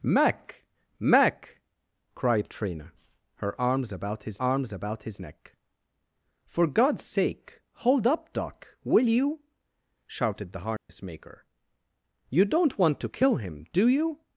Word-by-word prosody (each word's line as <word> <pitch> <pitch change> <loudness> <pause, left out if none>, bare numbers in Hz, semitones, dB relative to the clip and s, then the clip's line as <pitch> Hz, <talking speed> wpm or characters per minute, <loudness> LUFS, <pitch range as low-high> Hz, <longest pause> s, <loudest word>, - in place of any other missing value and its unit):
"Mac, - - +1 0.3
Mac," - - +3 0.5
cried 115 -4 +1
Trina, 85 -6 -6 0.4
her 100 +3 -5
arms 125 -2 +1
about 105 +2 -6
his 110 0 -8
arms 130 -2 0
about 105 +2 -6
his 110 -3 -9
neck. - - -14 0.9
"For 170 -1 +1
God's 245 - +2
sake, 480 -1 -2
hold 250 -1 +2
up, 305 +5 0
Doc, - - -7
will 240 +1 +4
you?" 280 +7 +1 0.7
shouted 105 -6 -3
the 95 - -8
harness 100 -5 -6
maker. 85 -5 -13 0.8
"You 180 +9 +5
don't 310 - +2
want 160 -6 +3
to - - -3
kill 265 0 +2
him, 80 -8 -9
do 200 +7 +4
you?" 305 +4 +2
125 Hz, 135 wpm, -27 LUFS, -, 0.9 s, You